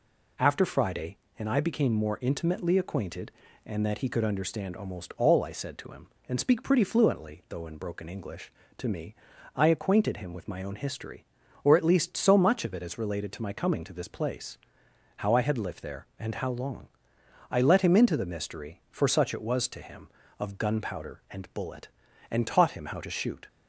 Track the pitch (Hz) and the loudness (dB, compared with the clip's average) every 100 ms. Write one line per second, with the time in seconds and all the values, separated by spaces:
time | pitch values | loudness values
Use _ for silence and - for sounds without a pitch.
0 | _ _ _ - 135 - - - 101 85 | _ _ _ 0 2 2 0 2 0 -2
1 | 80 - _ - 107 127 151 - 135 110 | -6 -10 _ -6 0 0 0 0 2 2
2 | 107 104 123 143 165 202 170 185 180 143 | 0 0 -2 0 0 0 2 0 0 -2
3 | 95 90 90 _ - - - 107 107 107 | -2 -6 -10 _ -20 -20 -6 -2 0 0
4 | 131 117 107 98 95 107 98 90 95 90 | -2 0 0 0 -4 -6 -6 -8 -8 -8
5 | - - 123 160 76 - 80 73 - - | -10 2 4 4 2 -8 -10 -10 -14 -16
6 | - _ - 127 - 247 - 269 202 226 | -20 _ -6 -4 2 0 2 2 4 4
7 | 196 90 78 76 _ 90 80 78 87 85 | 4 2 -8 -14 _ -8 -6 -6 -8 -8
8 | 82 95 76 82 - _ _ - 120 90 | -8 -8 -8 -12 -14 _ _ -6 -4 -4
9 | 82 - - - - - 156 160 - 214 | -6 -14 -20 -20 -12 2 2 4 4 4
10 | 208 90 92 90 - 92 98 104 139 - | 4 -4 -6 -8 -8 -6 -6 -4 -6 -6
11 | - 62 _ _ _ - 143 151 160 180 | -10 -14 _ _ _ 0 6 6 6 2
12 | - - - 202 180 247 110 92 87 - | 2 2 6 8 6 2 -4 -6 -8 -4
13 | 107 101 101 - 104 - 185 107 82 85 | -2 -2 -4 -6 -6 -2 0 0 -4 -8
14 | 87 - 151 73 - - _ _ _ _ | -10 -4 -4 -4 -12 -16 _ _ _ _
15 | _ - 101 120 120 131 95 - 78 69 | _ -4 2 4 2 -2 -4 -6 -10 -10
16 | - _ 110 110 131 120 135 - - _ | -12 _ -6 -4 -4 -4 -6 -8 -14 _
17 | _ _ _ - - 123 131 185 180 185 | _ _ _ -20 -4 2 6 6 6 6
18 | 240 147 87 85 - 80 73 - _ - | 6 2 -2 -6 -8 -10 -12 -14 _ -2
19 | 139 - 127 110 110 127 - - - 92 | 2 2 2 -2 -4 -2 -4 -8 -12 -16
20 | 98 _ _ _ 101 101 107 110 104 90 | -18 _ _ _ -8 -2 -2 -2 -4 -8
21 | 76 64 _ 98 95 - 87 73 - _ | -10 -14 _ -12 -8 -6 -6 -8 -18 _
22 | _ _ - 117 117 - 170 - 76 90 | _ _ -4 -2 2 4 4 2 -8 -8
23 | 90 - 123 69 - _ | -8 -6 -6 -6 -14 _